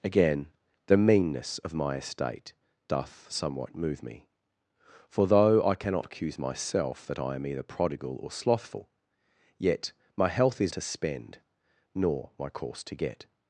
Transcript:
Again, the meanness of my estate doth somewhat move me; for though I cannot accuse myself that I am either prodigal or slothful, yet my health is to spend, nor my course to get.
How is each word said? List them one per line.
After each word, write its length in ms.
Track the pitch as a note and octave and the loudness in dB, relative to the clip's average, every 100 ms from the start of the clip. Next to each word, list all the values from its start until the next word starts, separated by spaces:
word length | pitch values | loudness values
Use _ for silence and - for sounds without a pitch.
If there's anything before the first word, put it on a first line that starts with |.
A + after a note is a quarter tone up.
Again, 440 | G2+ F#2+ E2 D2 C#2+ _ _ _ _ | 2 4 4 2 -4 _ _ _ _
the 100 | G2 | 6
meanness 640 | G#2+ G#2 F2 C2 - - | 8 6 4 -2 -8 -10
of 140 | E2 | -6
my 220 | D#2+ D2 | -4 -2
estate 580 | C#2 - - B1+ - - _ _ _ _ | -4 -8 -6 -6 -6 -16 _ _ _ _
doth 400 | C2+ - - - | -4 -4 -16 -12
somewhat 460 | - D#2 C2+ A#1+ | -6 -6 -6 -8
move 260 | - E2 C#2+ | -6 -4 -4
me; 260 | A#1 A#1 _ _ _ _ _ _ _ - _ | -10 -14 _ _ _ _ _ _ _ -20 _
for 200 | - F#2+ | 0 6
though 380 | G2+ G#2+ A2 | 6 8 6
I 100 | F#2+ | 4
cannot 320 | F#2+ G2+ F#2 - | 0 -2 -2 -4
accuse 320 | - D#2 D2 | -6 -6 -4
myself 680 | C2+ C#2 - G2+ C2+ - - | -6 -6 -2 -2 -2 -6 -10
that 120 | C#2+ | -6
I 160 | C2+ | -4
am 100 | C2+ | -4
either 180 | C#2 C#2 | -6 -6
prodigal 540 | - - F2 C#2 C2+ C2 | -8 -2 -2 -2 -8 -8
or 120 | - | -10
slothful, 580 | - A#2+ A#2 - G2+ - _ _ _ _ _ _ _ | -4 0 0 -2 -14 -14 _ _ _ _ _ _ _
yet 340 | F#2 E2 - _ _ - | 0 0 -6 _ _ 0
my 100 | F#2 | 0
health 320 | E2+ B2+ - | 4 2 2
is 140 | F#2+ | -2
to 100 | - | -2
spend, 580 | - - E2 C2+ A1 - _ _ _ _ _ | -10 -6 -4 -6 -12 -20 _ _ _ _ _
nor 360 | F#2+ F2+ C#2 A#1 _ | -2 0 -2 -6 _
my 100 | C#2 | -10
course 340 | - B1 - | -8 -10 -10
to 120 | - C#2+ | -14 -6
get. 300 | D2 - - _ | -6 -8 -20 _